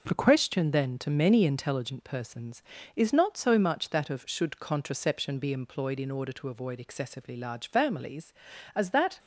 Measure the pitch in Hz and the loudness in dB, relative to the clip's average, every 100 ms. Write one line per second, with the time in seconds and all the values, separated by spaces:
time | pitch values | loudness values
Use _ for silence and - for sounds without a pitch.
0 | - - - 302 - - 156 147 131 127 | -2 2 6 6 4 0 2 2 0 -4
1 | - 147 165 233 165 135 - 135 117 127 | 0 2 6 6 6 2 -2 -2 -4 -10
2 | - 131 117 117 117 - - - - - | -8 -8 -8 -10 -12 -14 -18 -18 -10 0
3 | 226 285 392 - 254 226 185 156 - 160 | 4 4 4 2 4 4 4 0 -2 -2
4 | 143 135 - - 165 - - 147 - 139 | -2 -8 -8 -2 -2 -4 -4 -4 -2 -2
5 | 160 - - 139 143 135 123 - 135 135 | -2 -2 -4 -4 -4 -4 -6 -4 -4 -4
6 | 135 135 131 127 135 117 127 123 120 - | -6 -6 -6 -8 -10 -8 -8 -8 -12 -10
7 | 131 - - 120 123 120 - 226 294 151 | -8 -10 -12 -10 -8 -8 -2 0 0 -2
8 | 123 139 - _ - - - - 185 262 | -6 -12 -16 _ -20 -20 -6 -2 2 2
9 | 359 - | 2 -2